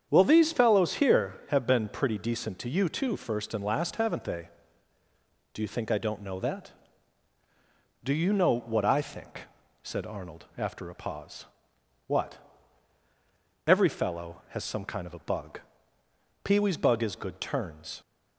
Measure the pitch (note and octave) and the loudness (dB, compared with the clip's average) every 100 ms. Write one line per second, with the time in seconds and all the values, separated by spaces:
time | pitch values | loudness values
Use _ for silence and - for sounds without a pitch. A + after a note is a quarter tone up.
0 | _ D3+ F#3+ E4 D#4+ - A#3+ G3+ F3 - | _ 6 8 6 6 4 6 6 4 2
1 | C#4 C3+ F#2+ - - C#3+ A#2+ B2 G#2+ - | 4 4 2 -10 0 0 2 2 0 -2
2 | B2+ G#2+ A#2 A#2 - F#2 B2 D#3+ F#3 - | -2 0 -2 -4 -4 -6 -4 0 0 -2
3 | C4 F3 - G#2+ - A2 G2+ A#2 F3 - | -4 -4 -4 -4 -2 -4 0 0 -2 -2
4 | A3+ D#3+ - F2 E2+ - _ _ _ _ | -2 -2 -4 -6 -8 -20 _ _ _ _
5 | _ _ _ _ _ - G#2+ - A2 G#2+ | _ _ _ _ _ -6 -4 -2 0 0
6 | G#2+ G#2+ G2 F#2+ A#2+ G3 - - _ _ | 0 -4 -6 -4 -4 -4 -12 -20 _ _
7 | _ _ _ _ _ _ _ _ _ _ | _ _ _ _ _ _ _ _ _ _
8 | B2 D3+ F3 G3+ E3+ A#2+ A#2 A2 G2+ C#3 | -2 0 2 4 4 2 0 2 4 2
9 | - - - - - _ _ _ - G#2 | -2 -12 -14 -16 -16 _ _ _ -8 -6
10 | G2 G#2 F2+ E2 - - G#2 - F2 F2 | -6 -8 -10 -14 -16 -6 -6 -4 -12 -8
11 | G2 D#2 D2+ - - _ _ _ _ _ | -6 -6 -10 -16 -18 _ _ _ _ _
12 | _ C#3 - - - _ _ _ _ _ | _ -2 -2 -14 -20 _ _ _ _ _
13 | _ _ _ _ _ _ - F#3 F#3 - | _ _ _ _ _ _ 2 4 4 0
14 | G#2 E2+ E2+ - - A#2+ - A2+ G2 G#2 | -4 -4 -8 -12 -8 -8 -6 -6 -6 -8
15 | F2 E2+ - F2+ D#2 - - _ _ _ | -8 -10 -2 -4 -4 -16 -18 _ _ _
16 | _ _ _ _ - G3+ G#3 D#3 C#3 A2+ | _ _ _ _ 0 2 2 2 2 2
17 | A2+ - G2 E2+ - C#3 F#2 D2+ - - | 0 -4 -8 -8 -4 -4 -4 -10 -14 -16
18 | _ _ _ | _ _ _